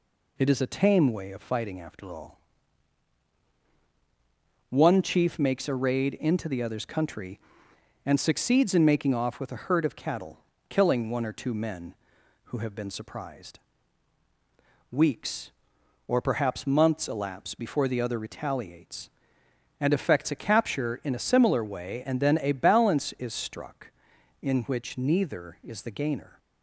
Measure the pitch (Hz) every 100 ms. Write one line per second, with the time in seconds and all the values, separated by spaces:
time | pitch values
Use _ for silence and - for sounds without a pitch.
0 | _ _ _ _ 135 135 131 - 202 196
1 | 139 110 95 95 - 123 110 92 82 -
2 | 95 82 76 - _ _ _ _ _ _
3 | _ _ _ _ _ _ _ _ _ _
4 | _ _ _ _ _ _ _ 127 165 190
5 | - 185 170 - 139 131 - 131 131 131
6 | 135 135 156 175 160 131 117 110 - -
7 | 156 - 92 92 _ _ _ _ _ _
8 | 139 143 - 143 - 254 220 180 156 147
9 | 139 120 120 - 135 120 - 175 156 -
10 | 160 117 85 - _ _ _ - 185 127
11 | 110 120 113 107 127 107 110 90 87 -
12 | _ _ _ _ _ 117 110 101 101 -
13 | 110 113 87 73 - - _ _ _ _
14 | _ _ _ _ _ _ _ _ _ 127
15 | 160 117 - - - _ _ _ _ _
16 | - 123 139 127 139 - 135 143 160 151
17 | - 113 98 92 - - 117 151 135 123
18 | 120 117 107 - 147 135 92 85 85 -
19 | - _ _ _ _ _ _ _ 143 143
20 | - 151 - 147 - 214 - - 120 120
21 | 151 123 - 254 233 127 107 95 87 117
22 | 131 127 143 156 143 135 170 220 226 151
23 | - - 123 - - - 67 _ - _
24 | _ _ _ _ 143 131 120 123 - -
25 | 127 180 170 92 87 - - 110 120 104
26 | 147 123 - _ _ _